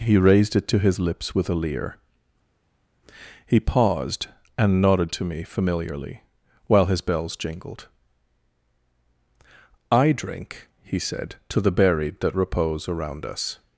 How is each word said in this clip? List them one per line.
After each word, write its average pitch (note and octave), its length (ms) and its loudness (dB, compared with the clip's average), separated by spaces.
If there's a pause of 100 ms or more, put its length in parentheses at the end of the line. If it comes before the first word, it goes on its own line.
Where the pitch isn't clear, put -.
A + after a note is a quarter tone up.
He A2 160 4
raised G2 380 6
it G2+ 140 2
to G#2+ 100 2
his F#2+ 200 2
lips E2+ 360 -6
with F#2 120 0
a F2+ 60 -2
leer. D#2+ 440 -4 (1500)
He A2+ 140 4
paused F#2 680 0 (300)
and G2 220 2
nodded F#2+ 320 2
to - 140 -8
me E2 180 -8
familiarly, E2+ 800 -4 (460)
while G2 180 4
his F2+ 160 0
bells E2 340 -4
jingled. - 520 -12 (2000)
"I C#3 220 4
drink," - 560 -10 (120)
he - 160 -6
said, - 380 -8 (140)
"to - 100 0
the G2 100 2
buried F2+ 520 0
that E2+ 120 -2
repose E2+ 540 -2
around D2+ 380 -8
us." - 340 -10 (180)